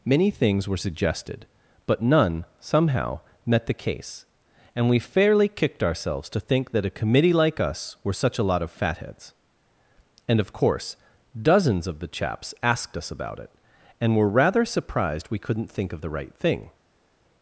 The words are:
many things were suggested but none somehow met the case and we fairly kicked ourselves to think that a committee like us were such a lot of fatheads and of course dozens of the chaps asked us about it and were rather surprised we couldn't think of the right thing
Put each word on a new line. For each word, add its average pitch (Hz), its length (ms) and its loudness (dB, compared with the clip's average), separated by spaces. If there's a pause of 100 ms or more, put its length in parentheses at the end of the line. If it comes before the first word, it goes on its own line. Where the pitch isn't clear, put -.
many 160 260 2
things 98 360 0
were 98 100 -2
suggested - 680 -4 (400)
but - 160 0
none 110 440 2 (140)
somehow 127 640 0 (240)
met 117 220 2
the 131 60 -2
case - 520 -8 (500)
and 120 140 2
we 123 80 4
fairly 208 500 4
kicked - 360 -2
ourselves 82 480 -2
to - 80 -2
think 131 320 -2
that 104 140 0
a - 140 -6
committee 135 340 4
like 160 260 2
us - 440 -4
were 98 100 -2
such - 260 -2
a 117 40 2
lot 90 200 0
of 82 80 -6
fatheads - 600 -6 (920)
and 117 120 2
of 98 140 -4
course - 420 0 (440)
dozens 120 460 2
of 80 140 -6
the 85 80 -8
chaps - 460 -8 (100)
asked 120 340 -2
us - 140 -10
about 55 280 -10
it 53 120 -18 (480)
and 113 180 2
were 107 120 4
rather 165 360 2
surprised - 640 -4
we 104 100 -4
couldn't 113 300 -4
think 92 240 -6
of 80 80 -10
the 82 100 -8
right 73 240 -8
thing 78 360 -2 (720)